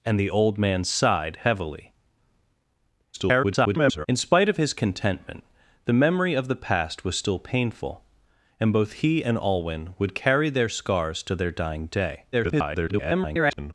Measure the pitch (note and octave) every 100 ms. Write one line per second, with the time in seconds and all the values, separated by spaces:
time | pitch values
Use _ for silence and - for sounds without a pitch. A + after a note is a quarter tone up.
0 | A#2 G#2 G2 G2+ A2 G#2 G2+ F#2 F2+ -
1 | B2+ F2+ D#2 - A#2+ G#2 D#2+ C#2+ - _
2 | _ _ _ _ _ _ _ _ _ _
3 | _ - F#2+ B2+ G2+ G2+ A2+ D#3+ C#3 -
4 | - B2 - F3 G3+ G3 D3 - G#2+ F#2
5 | G#2 F2 - E2 _ _ _ _ - A#2+
6 | D3 F3+ F3+ C3+ C3 B2+ - F#2 D#2+ -
7 | F#2 - - F#2 - B2+ A#2+ - C#2 -
8 | _ _ _ _ _ _ A2+ G#2+ G#2+ -
9 | D#3 D#3+ B2 A2+ G2 F#2 E2 D#2+ E2 -
10 | G2 - C3+ C3+ D#3 C3 A2+ - - F#2
11 | D#2+ D#2+ - F2+ F2+ E2+ E2 D#2 D#2+ G#2
12 | F2 C#2+ _ B2 G2+ D3+ G#2 D#2+ E2 G#2
13 | - F3 F#3 E3 D3 - C#3+